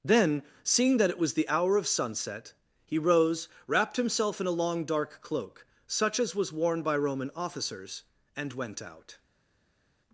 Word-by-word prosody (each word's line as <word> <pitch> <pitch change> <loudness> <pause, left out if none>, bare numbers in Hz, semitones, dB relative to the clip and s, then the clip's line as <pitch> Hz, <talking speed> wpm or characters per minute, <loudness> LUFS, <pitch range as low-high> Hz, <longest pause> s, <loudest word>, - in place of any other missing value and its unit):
Then, 175 -10 +4 0.2
seeing 255 +1 +5
that 200 -5 +4
it 175 - -10
was 165 -3 +1
the 155 - 0
hour 180 +6 +3
of 205 - 0
sunset, 110 -3 -2 0.3
he - - -2
rose, 165 0 +3 0.2
wrapped 215 - +2
himself 220 -4 0
in 190 - -1
a 175 -1 -1
long 170 -1 -1
dark 150 -1 -3
cloak, - - -7 0.2
such 215 +1 +1
as 235 -5 0
was 195 -4 -2
worn 165 +1 0
by 155 -2 0
Roman 140 -2 -2
officers, 165 - -6 0.3
and 140 -2 -6
went 125 -5 -7
out. - - -16
170 Hz, 165 wpm, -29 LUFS, 150-200 Hz, 0.3 s, seeing